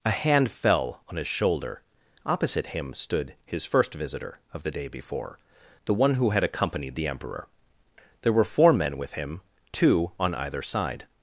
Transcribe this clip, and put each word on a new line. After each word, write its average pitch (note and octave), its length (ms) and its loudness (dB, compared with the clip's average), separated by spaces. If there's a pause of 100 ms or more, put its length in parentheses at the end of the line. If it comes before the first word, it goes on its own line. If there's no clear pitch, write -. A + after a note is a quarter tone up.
A A2 80 2
hand C#3 400 2
fell D2 580 0
on F2+ 80 -6
his D2 100 -4
shoulder. C#2 540 0 (440)
Opposite D3+ 420 0
him C#2+ 280 -6
stood D2 400 -4 (100)
his - 220 -6
first - 260 2
visitor C#2 460 -8 (120)
of D2 120 -10
the D#2 80 -4
day C#2+ 160 -8
before, C2 520 -8 (460)
the A2 80 0
one C3 220 4
who B2+ 160 2
had G2+ 120 2
accompanied D2 520 -2
the D#2 120 -2
Emperor. C2 400 -8 (760)
There A#2 120 2
were G#2+ 120 6
four D#3+ 280 6
men D2 240 0
with C#2 160 -6
him, D2+ 280 -8 (300)
two F2+ 460 4
on F2+ 180 0
either C#2 260 -6
side. E2 460 -4 (160)